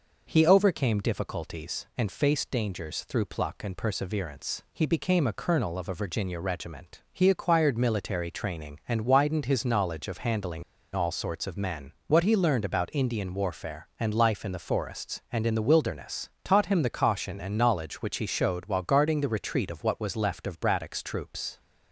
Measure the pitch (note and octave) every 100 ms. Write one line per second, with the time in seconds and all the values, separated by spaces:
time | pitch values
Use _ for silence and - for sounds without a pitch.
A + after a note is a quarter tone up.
0 | _ _ - D#3+ D#3+ G3 G3 - B2+ G#2
1 | A2+ G#2 G#2 F2+ D#2+ - D2+ - - -
2 | G#2+ - C#3+ D3 - B2 G#2+ F#2 D#2+ -
3 | - B2 G2+ - D#2+ - G2+ F#2 A2+ -
4 | F#2 G#2 E2 D2 - - _ - D3+ D#3
5 | - F3+ C3 - - E3 F#2+ F2 F2 F2
6 | G2 - F#2+ F2 F#2+ F2+ E2+ D2+ F2 -
7 | _ - F#3 F#3 - E3 D#3 A2+ B2 A2
8 | - F#2 E2+ - G2+ E2 D2+ D2 - A2+
9 | A#2 C3 D3 D#3 B2+ C3 B2 A2+ F#2 D#2+
10 | - F#2 A#2+ A2 F#2 D#2+ - _ _ G2
11 | E2+ - G2 E2+ - F2 G2 D#2 C#2 _
12 | - D#3 F3 G#3+ E3+ C3 F#2+ F#2+ F2 D3
13 | B2+ A2+ F#2 F#2 F#2+ - E2 D2+ - _
14 | A2+ G#2+ A#2 G#2+ G#2 F#2 - G#2 D2 -
15 | - - _ A#2+ A2+ A2 A2 D#3+ A#2 D2
16 | - - - _ - G3+ G3 F#3+ C3 -
17 | B2 G2+ - G2 F#2+ G#2+ A#2+ F#2 D#2+ -
18 | G#2+ - G#2+ - A#2 F2+ G2+ F#2+ F2 C#3
19 | D3+ D3+ C#3 G#2+ - C#3+ F#2+ D#2+ A2+ F#2+
20 | G#2 A2 G#2 - G2+ E2 A2 F#2 D2+ -
21 | - F#2+ - - - - _ _ _